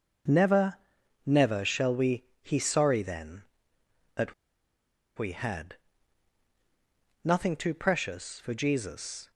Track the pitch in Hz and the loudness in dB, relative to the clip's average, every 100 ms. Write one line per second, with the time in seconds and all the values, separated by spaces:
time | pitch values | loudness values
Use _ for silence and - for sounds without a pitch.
0 | _ _ - 151 190 196 190 - _ _ | _ _ 2 4 6 4 2 -4 _ _
1 | _ _ - 143 127 101 98 - 131 123 | _ _ 2 4 4 2 -4 0 0 2
2 | 131 120 _ _ - 139 - 156 147 120 | 0 0 _ _ -4 -2 0 2 4 2
3 | 95 82 78 90 _ _ _ _ _ _ | -2 -8 -10 -16 _ _ _ _ _ _
4 | _ - 117 - _ _ _ _ _ _ | _ -6 -6 -6 _ _ _ _ _ _
5 | _ - 107 82 117 90 82 - _ _ | _ -8 -8 -6 -6 -6 -10 -20 _ _
6 | _ _ _ _ _ _ _ _ _ _ | _ _ _ _ _ _ _ _ _ _
7 | _ _ 156 175 190 156 175 151 - 175 | _ _ 0 0 0 -2 -4 0 0 0
8 | - 90 - - - 117 143 139 98 73 | -4 -10 -14 -12 -8 -2 0 0 -4 -12
9 | - - - | -14 -14 -16